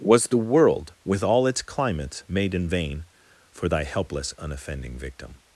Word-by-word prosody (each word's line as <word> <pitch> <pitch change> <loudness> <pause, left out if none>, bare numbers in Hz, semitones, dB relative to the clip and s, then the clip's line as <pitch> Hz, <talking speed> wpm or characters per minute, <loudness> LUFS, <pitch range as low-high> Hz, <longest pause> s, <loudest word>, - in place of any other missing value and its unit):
Was 115 +3 +7
the 125 - +2
world, 115 - +4
with 95 +1 0
all 125 +3 +4
its 130 0 +1
climates, 95 - -4
made 95 +1 -1
in 90 -1 -2
vain 80 -3 -3 0.5
for - - -4
thy - - +1
helpless - - -4
unoffending 70 -4 -10
victim? 65 +1 -14
90 Hz, 160 wpm, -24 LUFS, 75-115 Hz, 0.5 s, Was